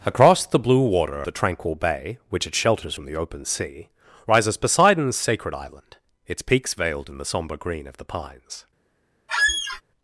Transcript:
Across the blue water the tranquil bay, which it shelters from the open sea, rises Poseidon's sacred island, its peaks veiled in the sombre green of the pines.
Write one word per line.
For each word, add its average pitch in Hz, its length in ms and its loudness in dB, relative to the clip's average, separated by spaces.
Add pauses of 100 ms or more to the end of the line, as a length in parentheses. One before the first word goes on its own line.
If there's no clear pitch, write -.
Across 170 440 6
the - 100 0
blue 127 240 4
water 80 420 0
the - 80 -6
tranquil 87 420 -2
bay, 78 440 -4 (100)
which - 180 -4
it 80 80 -10
shelters 107 400 0
from 73 140 -12
the 71 100 -10
open 76 300 -6
sea, 76 440 -8 (360)
rises 110 320 4
Poseidon's 160 580 4
sacred 101 380 -2
island, 69 440 -14 (280)
its - 160 -8
peaks - 320 0
veiled 76 340 -4
in 69 120 -14
the 71 60 -10
sombre 80 300 -4
green 78 300 -6
of 69 120 -16
the - 80 -14
pines. 69 600 -12 (1400)